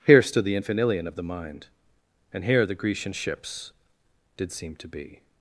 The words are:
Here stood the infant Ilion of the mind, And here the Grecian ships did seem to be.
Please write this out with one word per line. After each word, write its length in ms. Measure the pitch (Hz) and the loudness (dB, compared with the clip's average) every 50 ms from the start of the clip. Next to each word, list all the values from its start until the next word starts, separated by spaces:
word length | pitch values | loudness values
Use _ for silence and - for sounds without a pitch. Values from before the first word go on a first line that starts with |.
| _ | _
Here 160 | - 147 131 | 10 10 10
stood 240 | 113 - - 127 98 | 10 6 -2 -2 0
the 100 | 98 98 | 0 -2
infant 240 | 101 98 - 107 107 | -2 -2 -2 -2 0
Ilion 280 | 120 120 104 87 82 | 0 0 0 -2 -4
of 100 | 85 80 | -6 -8
the 80 | - 85 | -8 -8
mind, 440 | 85 90 87 82 78 73 71 - - _ _ _ _ _ _ _ _ _ _ _ _ - | -8 -8 -8 -8 -10 -12 -14 -18 -20 _ _ _ _ _ _ _ _ _ _ _ _ -10
And 100 | 98 90 | -6 0
here 220 | 110 131 127 110 | 2 2 2 2
the 100 | 92 98 | 0 -2
Grecian 360 | - - 107 98 - - 98 | -4 -2 -4 -2 -2 -6 -8
ships 600 | 95 - - - 76 - - - - - - - _ _ _ _ _ _ _ _ _ _ _ _ _ | -8 -6 -6 -6 -6 -6 -10 -14 -14 -14 -14 -16 _ _ _ _ _ _ _ _ _ _ _ _ _
did 160 | - 95 90 | -8 -8 -8
seem 220 | - - - 80 78 | -8 -12 -12 -12 -12
to 120 | - - 82 | -14 -16 -14
be. 320 | 78 76 73 64 - - _ _ _ _ | -14 -14 -14 -14 -18 -20 _ _ _ _